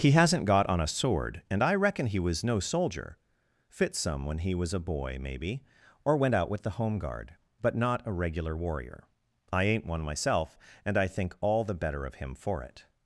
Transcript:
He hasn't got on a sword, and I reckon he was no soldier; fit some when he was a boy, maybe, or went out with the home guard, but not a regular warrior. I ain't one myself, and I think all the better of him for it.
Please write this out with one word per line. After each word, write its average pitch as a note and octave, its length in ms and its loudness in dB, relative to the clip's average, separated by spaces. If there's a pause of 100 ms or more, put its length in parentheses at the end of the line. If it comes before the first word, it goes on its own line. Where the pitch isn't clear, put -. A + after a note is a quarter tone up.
He C#3+ 120 8
hasn't E3 320 6
got G2 220 4
on F2 140 2
a D2+ 60 2
sword, D2 600 -2
and G2+ 160 2
I E3+ 120 2
reckon G3 320 0
he G#2 100 0
was F2 260 0
no A#2 160 2
soldier; F#2 600 -4 (500)
fit - 260 -2
some C#2 300 -2
when D2+ 140 -2
he F#2 160 -2
was F2 180 -2
a F#2+ 60 -2
boy, C#2 420 -6
maybe, C#2 420 -6 (400)
or D3+ 140 2
went C3+ 160 2
out F#2 160 2
with G#2 140 -4
the A2 80 -4
home A2 260 -2
guard, A#1 380 -8 (260)
but - 140 2
not B2 320 0
a A2+ 40 -4
regular E2 460 -2
warrior. D#2 460 -6 (500)
I F#2 120 4
ain't A2 200 2
one E2 160 -2
myself, D#2+ 560 0 (260)
and G2+ 140 0
I G2 80 4
think F2+ 340 -4
all G#2+ 240 2
the G#2 120 -4
better D2+ 280 -2
of C2 120 -8
him C2+ 180 -8
for D#2 300 -6
it. - 220 -18 (200)